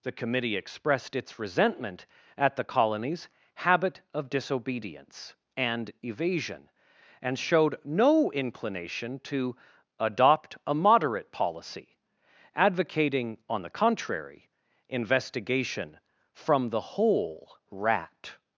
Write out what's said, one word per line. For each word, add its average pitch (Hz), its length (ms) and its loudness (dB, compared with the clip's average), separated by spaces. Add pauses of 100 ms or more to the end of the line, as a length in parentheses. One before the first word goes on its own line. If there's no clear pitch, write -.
The 127 80 -4
committee 120 440 -2
expressed - 600 -2
its - 220 -6
resentment 113 680 -2 (320)
at 139 180 2
the 127 80 -2
colony's 113 640 0 (280)
habit 180 460 2 (120)
of 143 160 -6
disobedience 120 1040 -6 (220)
and 117 360 -2 (100)
evasion, 117 680 -4 (500)
and 131 180 -4
showed 156 460 4
no 233 480 4
inclination 117 880 -6
to 127 360 -4 (440)
adopt 127 560 4 (100)
a 147 80 -2
moderate 156 600 2
policy, - 640 -6 (580)
advocating, 151 840 0 (100)
on 104 140 -2
the 85 80 -10
contrary, 85 760 -2 (400)
investigation 120 1080 -2 (340)
"from 131 360 0
the 107 120 -2
whole 123 800 -2 (140)
rat." 98 680 -2 (180)